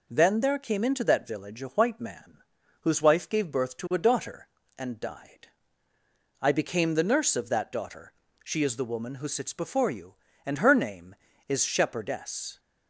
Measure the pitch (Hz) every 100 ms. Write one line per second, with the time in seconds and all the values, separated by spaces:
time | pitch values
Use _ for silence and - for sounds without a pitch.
0 | _ 123 175 220 269 285 285 202 240 269
1 | 175 127 - 107 101 110 131 - 240 -
2 | 113 87 - - _ _ _ _ 160 151
3 | 151 170 - 214 175 135 127 - 180 180
4 | 208 247 - - - _ _ - 131 110
5 | - 76 - - - _ _ _ _ _
6 | _ _ _ _ 139 151 151 175 165 156
7 | 175 285 277 127 110 117 101 117 95 80
8 | 82 _ _ _ - 156 143 120 117 117
9 | 117 135 143 - 135 - 165 269 240 110
10 | 87 _ _ _ - 143 220 277 120 92
11 | 87 - _ _ - 135 - - 165 120
12 | 107 120 - - - - _ _